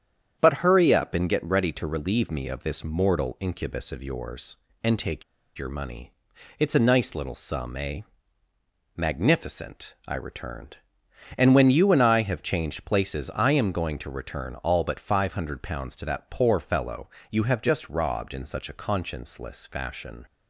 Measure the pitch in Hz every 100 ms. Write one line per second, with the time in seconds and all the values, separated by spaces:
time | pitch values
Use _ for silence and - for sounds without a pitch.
0 | _ _ _ _ 160 139 180 190 170 101
1 | - 85 87 95 82 95 90 - 80 78
2 | 78 113 107 76 65 65 78 76 78 80
3 | 95 82 65 - 95 - 69 65 - 64
4 | 67 64 60 60 - - _ _ 113 110
5 | - 78 - _ _ - 65 71 67 58
6 | 58 _ _ _ - _ 147 143 117 127
7 | - - 65 60 - 71 60 65 71 78
8 | - _ _ _ _ _ _ _ _ -
9 | 82 69 110 - - - - - - _
10 | - 69 - - 60 57 55 - _ _
11 | _ _ - - 127 131 135 135 202 160
12 | 120 113 104 85 - 90 80 - - 101
13 | 95 76 69 - 120 147 104 87 82 71
14 | 73 67 - 73 65 60 82 87 80 71
15 | - 101 95 - 78 69 - 73 65 -
16 | 73 69 _ - 120 95 - 80 60 57
17 | - - - 107 110 120 - 151 - 78
18 | 78 57 57 67 67 71 - - - 98
19 | 87 67 62 - 60 - - 69 62 -
20 | 62 57 65 _